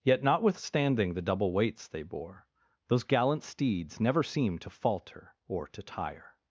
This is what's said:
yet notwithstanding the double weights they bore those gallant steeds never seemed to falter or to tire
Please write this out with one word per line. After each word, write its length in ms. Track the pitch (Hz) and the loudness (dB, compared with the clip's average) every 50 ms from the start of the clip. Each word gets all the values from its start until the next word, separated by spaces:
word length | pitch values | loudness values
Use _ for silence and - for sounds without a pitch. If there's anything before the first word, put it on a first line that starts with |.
| _ | _
yet 200 | 131 127 131 135 | 4 2 4 4
notwithstanding 880 | 135 151 165 226 214 - - - - - 151 143 139 135 110 101 90 85 | 2 2 4 4 2 2 0 -8 -4 0 0 2 2 4 4 2 2 0
the 80 | 92 | -2
double 300 | 85 87 95 98 104 92 | 0 0 0 2 0 0
weights 360 | 87 98 113 110 - - - | 2 2 2 0 -2 -8 -16
they 160 | - - 78 76 | -12 -12 -12 -10
bore 440 | 82 82 76 80 90 95 98 _ _ _ _ _ _ _ _ _ | -8 -10 -10 -10 -10 -14 -20 _ _ _ _ _ _ _ _ _
those 160 | - 120 123 - | 0 0 0 2
gallant 400 | - 135 120 123 135 151 151 - | 2 2 2 4 2 0 -2 -4
steeds 560 | - - - 143 127 101 87 82 76 - - | -12 -6 -2 0 0 0 0 -4 -8 -4 0
never 240 | 110 120 139 165 143 | 0 2 2 2 0
seemed 380 | - - 151 135 101 87 82 | 0 -2 -2 0 0 -2 -4
to 80 | - - | -8 -12
falter 640 | - _ - 120 104 90 _ - - - - - _ _ _ | -12 _ -2 -2 -2 -2 _ -14 -20 -20 -20 -20 _ _ _
or 200 | - 95 85 73 | -6 -6 -6 -6
to 140 | - - - | -8 -14 -16
tire 560 | - - - - 87 76 73 80 - - _ _ _ _ | -16 -12 -8 -8 -8 -8 -8 -12 -18 -20 _ _ _ _